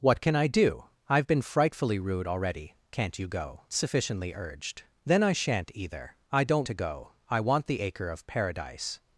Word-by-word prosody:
"What 130 -3 +6
can 160 -2 +3
I 150 +1 +5
do? 215 +7 +4 0.2
I've 140 0 +5
been 150 -5 +4
frightfully 145 -8 +2
rude 95 -1 -3
already. 90 -4 -4 0.2
Can't - - -3
you 95 - -4
go?" - - -7
"Sufficiently 90 -2 0
urged." - - -8 0.2
"Then 180 +7 +6
I 200 - +5
shan't 105 - 0
either. 95 -5 -10 0.2
I 140 0 +5
don't 150 -3 +2
to - - -6
go. - - -6 0.2
I 115 - +2
want 140 +6 +2
the 140 -4 -1
acre 95 -2 -4
of 80 - -9
Paradise." - - -4
125 Hz, 185 wpm, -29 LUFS, 95-150 Hz, 0.2 s, What